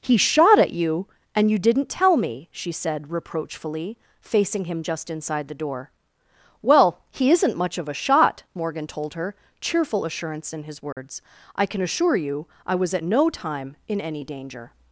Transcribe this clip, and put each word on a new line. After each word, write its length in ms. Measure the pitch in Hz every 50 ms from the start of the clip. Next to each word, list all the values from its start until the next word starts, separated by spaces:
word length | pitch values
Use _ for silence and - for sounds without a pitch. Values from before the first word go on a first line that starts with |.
| -
"He 140 | - 247
shot 400 | 208 - - - 302 320 403 440
at 140 | 302 190 -
you, 340 | - 170 170 160 156 170 202 _ _ _ _ _ _
and 160 | 214 214 214
you 80 | 214 208
didn't 280 | 170 226 226 262 277
tell 300 | - - - 370 381 359
me!" 320 | 262 185 139 113 131 165 _
she 200 | _ - - 175
said, 400 | 165 - - 170 156 151 151 143
reproachfully, 880 | 165 170 - - - 160 156 147 - - - 156 156 160 160 196 233 _ _ _ _ _
facing 460 | _ - - 208 202 - - 202 185
him 180 | 165 170 165
just 280 | 156 - 165 160 - -
inside 380 | 160 156 151 - 156 151 143
the 120 | 139 151 139
door. 320 | 156 147 135 127 131 _ _ _ _ _ _ _ _ _ _ _ _ _ _ _
"Well, 400 | - 226 285 294 214 180 - _ _ _
he 180 | _ - 262 254
isn't 280 | 330 339 392 254 170
much 200 | 165 180 175 -
of 100 | - 151
a 60 | 147 143
shot," 500 | - - - 269 302 285 - - - _ _ _
Morgan 340 | 180 165 165 147 160 151
told 260 | - - - 151 151 -
her, 220 | 165 165 196 202 _ _ _ _ _
cheerful 460 | - - - 339 320 - - 196 -
assurance 480 | 160 - - 170 160 156 151 156 - -
in 100 | 156 151
his 180 | 156 151 -
words. 380 | - 147 135 - 131 139 - - _ _ - - - - _
"I 120 | - 202
can 160 | - - 190
assure 340 | 185 170 - - 330 359 285
you 320 | 190 151 143 143 147 156 _ _ _ _
I 100 | - 180
was 180 | 180 185 170 190
at 100 | 170
no 260 | 160 170 208 262 311
time 480 | 330 320 - - 160 151 139 135 135 135 _ _
in 120 | - 208 202
any 240 | 151 165 156 147 143
danger." 480 | 131 143 135 135 135 123 123 117 131 _ _ _ _